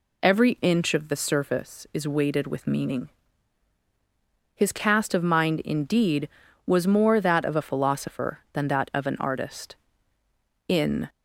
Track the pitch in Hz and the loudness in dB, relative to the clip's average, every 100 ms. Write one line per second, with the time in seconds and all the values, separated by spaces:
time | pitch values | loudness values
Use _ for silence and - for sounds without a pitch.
0 | _ _ 180 196 247 - 180 170 - 156 | _ _ 2 4 2 2 0 2 0 -4
1 | 151 147 - 147 139 127 - - - 156 | -4 -6 -2 -2 -2 -6 -6 -20 -10 -6
2 | 147 147 143 143 135 143 - 143 143 131 | -4 -2 0 -2 -4 -6 -4 -2 -2 -4
3 | 143 _ _ _ _ _ _ _ _ _ | -8 _ _ _ _ _ _ _ _ _
4 | _ _ _ _ _ _ 202 - 214 208 | _ _ _ _ _ _ -2 0 2 2
5 | - 185 175 160 160 156 - 151 139 226 | 2 0 2 2 2 0 -2 -4 0 2
6 | 202 147 147 _ - _ - 180 180 202 | 2 0 -4 _ -20 _ 0 2 4 4
7 | 220 220 185 170 - 151 - 135 139 139 | 4 4 4 2 0 -2 -2 -2 0 -2
8 | - - 131 - _ 151 143 139 - 143 | -6 -8 -8 -8 _ -6 -2 -2 -2 -4
9 | 139 135 143 131 - - - - _ _ | -4 -4 -4 -4 -8 -12 -18 -20 _ _
10 | _ _ _ _ _ _ - 175 147 143 | _ _ _ _ _ _ -4 -2 0 -4
11 | - _ | -6 _